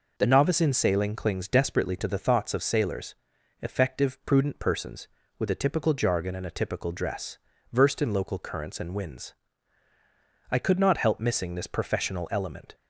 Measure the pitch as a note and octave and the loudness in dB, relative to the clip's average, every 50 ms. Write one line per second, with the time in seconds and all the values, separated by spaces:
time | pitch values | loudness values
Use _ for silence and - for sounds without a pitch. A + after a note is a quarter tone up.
0 | _ _ _ _ G2+ A#2 C3 C3+ D3 F3 F3 - E3+ D3 C3 - - G#2+ G2 G2 | _ _ _ _ 2 6 6 6 6 4 2 2 2 2 2 2 2 4 4 4
1 | G#2 G#2 G#2 - - A2 G2 F#2+ F2+ - - B2+ C#3 - - A#2+ - F#2 F#2 - | 2 0 -2 -2 -2 -2 -2 -2 -4 2 2 2 2 4 0 0 0 0 -2 -4
2 | - F#2 G2 F#2+ - - B2 A2+ - - - A2+ - - - A2 G#2 F2 C#2+ B1 | -2 -2 -2 -2 2 2 2 2 0 -2 -6 -4 -2 0 0 0 0 0 -4 -6
3 | - - - _ _ _ _ _ _ _ _ _ - - - - C3 - _ - | -10 -12 -16 _ _ _ _ _ _ _ _ _ -10 -6 0 0 0 0 _ 0
4 | C#3 C3 - _ _ - C#3 C3+ C#3 C#3+ - _ - F#2+ E2 - - C2 A1+ - | -2 -2 -2 _ _ 4 4 4 4 2 -6 _ -2 -2 -2 0 -4 -10 -12 -14
5 | - _ _ _ _ _ _ _ A2+ G2 G2 - - C#3 - D#3 - E3 C#3+ C3 | -16 _ _ _ _ _ _ _ -2 -2 0 0 0 -2 -2 0 0 0 0 2
6 | - F#2+ F2+ E2+ E2 F#2 F#2 F#2 F#2 F2 - - A2 - F#2+ - - F2 E2+ - | 2 2 2 0 -2 -4 -6 -4 -6 -6 -4 -4 -4 -4 -4 -4 -4 -6 -4 -2
7 | F2+ D#2+ - - - - - _ _ _ _ _ _ _ - A#2+ C3+ C#3+ - - | -4 -4 -4 -6 -10 -12 -14 _ _ _ _ _ _ _ 4 4 4 4 4 0
8 | D3+ A#2+ G2+ G2 F#2+ - G2 F2+ - - - D#2+ D2+ D#2 - - E2+ E2+ F#2 G2+ | -2 0 0 -2 0 -2 -4 -6 -6 -6 -6 -6 -6 -6 -6 -8 -6 -4 -4 -6
9 | G2 D#2+ C2+ - - - _ _ _ _ _ _ _ _ _ _ _ _ _ _ | -6 -6 -10 -12 -14 -16 _ _ _ _ _ _ _ _ _ _ _ _ _ _
10 | _ _ _ _ _ _ _ _ _ - - C3 - - F3 F3+ G3 G3 F3+ - | _ _ _ _ _ _ _ _ _ -4 -4 -2 2 2 2 4 4 2 2 4
11 | - A2+ - - G#2+ A#2+ - - F2+ F2 F2 F2 F2 - - - G#2+ - - - | 2 2 2 2 0 -2 0 -2 -4 -4 -4 -6 -6 -4 -4 -4 -2 -2 -2 -2
12 | - - F#2+ F2+ E2+ - - G2+ F#2+ E2+ C#2+ - - - - _ _ | -2 -4 -4 -4 -4 -2 -4 -4 -4 -4 -8 -12 -16 -18 -20 _ _